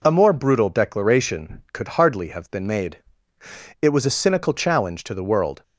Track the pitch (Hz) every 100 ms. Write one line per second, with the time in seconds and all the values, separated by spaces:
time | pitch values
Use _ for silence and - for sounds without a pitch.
0 | 160 165 208 151 135 120 101 113 104 107
1 | 101 127 - 85 82 - _ - - -
2 | 165 107 90 92 90 98 98 107 90 -
3 | _ _ _ _ - - - - 151 143
4 | 135 - 196 185 165 135 175 160 92 85
5 | - 95 95 107 78 69 _